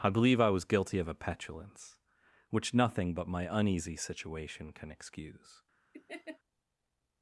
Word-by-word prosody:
I 100 - +5
believe 120 +4 +5
I 115 - +7
was 95 -3 0
guilty 100 0 +1
of 90 -3 -2
a 80 - -6
petulance, - - -11 0.5
which 110 +1 -1
nothing 120 -8 +2
but 90 +1 -6
my 90 0 -4
uneasy 95 -6 0
situation 75 -1 -9
can - - -15
excuse. 75 +1 -16
95 Hz, 135 wpm, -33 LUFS, 85-110 Hz, 0.5 s, I